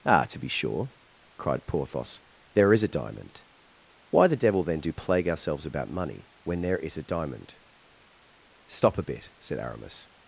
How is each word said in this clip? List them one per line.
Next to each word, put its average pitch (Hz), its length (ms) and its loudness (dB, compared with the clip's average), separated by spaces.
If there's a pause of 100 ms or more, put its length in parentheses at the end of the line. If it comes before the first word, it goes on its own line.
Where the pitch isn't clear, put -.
"Ah, 87 200 6
to - 140 -10
be 65 80 -8
sure," 67 440 -2 (460)
cried - 280 -2
Porthos, 69 560 -4 (320)
"there 101 200 8
is 107 100 6
a 104 40 0
diamond. 53 560 -8 (680)
Why 170 160 8
the 160 100 2
devil, 98 260 4
then, 80 160 0
do 80 140 -2
plague 90 340 0
ourselves 80 380 -2
about 69 240 -4
money, 67 400 -8 (140)
when 87 180 -2
there 90 160 0
is 76 200 -6
a 78 60 -8
diamond?" 71 520 -6 (1120)
"Stop - 300 2
a 92 60 -2
bit!" - 360 -8
said - 200 -6
Aramis. 55 500 -10 (180)